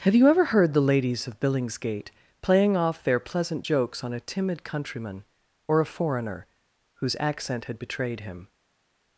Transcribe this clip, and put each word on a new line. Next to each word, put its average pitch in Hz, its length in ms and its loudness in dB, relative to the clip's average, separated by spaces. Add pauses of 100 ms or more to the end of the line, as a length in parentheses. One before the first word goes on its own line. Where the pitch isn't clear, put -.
Have 196 100 4
you 247 120 8
ever 320 180 6
heard 180 280 4
the 147 80 4
ladies 135 460 2
of 113 120 -12
Billingsgate 123 680 -4 (320)
playing 196 340 4
off 165 280 0
their 123 160 2
pleasant 165 460 -4
jokes 131 380 -2
on 120 120 -6
a 120 80 -6
timid - 420 -4
countryman, 113 640 -8 (420)
or 156 140 4
a 151 100 -2
foreigner, 120 560 -4 (540)
whose 131 180 -2
accent 143 460 -4
had - 160 -10
betrayed 120 400 -6
him? 92 280 -12 (680)